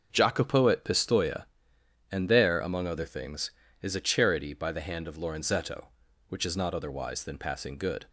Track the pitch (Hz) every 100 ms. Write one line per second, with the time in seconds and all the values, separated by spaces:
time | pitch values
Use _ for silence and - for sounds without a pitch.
0 | _ - 113 - 127 135 127 95 - 95
1 | - 117 80 - - _ _ _ _ _
2 | _ 95 92 120 95 85 80 90 90 80
3 | 80 - 67 73 - _ _ _ 98 92
4 | - - 113 80 71 73 82 80 82 85
5 | 82 78 82 78 78 98 78 - - _
6 | _ _ _ 90 90 87 90 82 76 69
7 | 62 62 - 71 - 69 - 69 92 71
8 | -